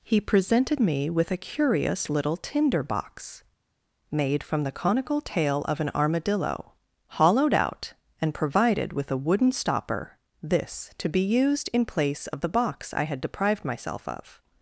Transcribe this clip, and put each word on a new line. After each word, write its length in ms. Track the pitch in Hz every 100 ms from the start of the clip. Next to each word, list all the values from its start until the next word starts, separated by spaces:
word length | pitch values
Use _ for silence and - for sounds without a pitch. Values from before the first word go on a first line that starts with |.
He 180 | - 214
presented 580 | 208 196 190 233 262 285
me 300 | 202 139 143
with 220 | 165 165
a 140 | 185
curious 640 | - - 294 170 135 - -
little 260 | 147 147
tinder 480 | 160 - 294 302 180
box, 600 | 139 104 - - - - _ _ _ _ _ _ _
made 320 | 151 139 143
from 200 | - 151
the 80 | 139
conical 500 | - 180 240 262 294
tail 420 | - 185 147 143
of 180 | - 123
an 100 | 151
armadillo, 800 | - 151 165 196 202 139 67 - _ _ _ _
hollowed 460 | - 165 226 294
out, 400 | 175 73 - - - _ _
and 120 | 160
provided 600 | - 147 180 240 202 -
with 180 | 139 139
a 60 | 135
wooden 340 | 143 202 254
stopper 680 | - - 123 - 110 - _ _ _
this 500 | 156 170 - - - -
to 100 | 170
be 140 | 185
used 480 | 190 233 277 285 -
in 140 | 240
place 420 | 226 - 143 143 -
of 140 | 147
the 80 | 165
box 440 | 233 170 - -
I 100 | -
had 180 | 147 135
deprived 420 | 147 - 202 214
myself 440 | 139 117 - 90 -
of. 340 | - - - _ _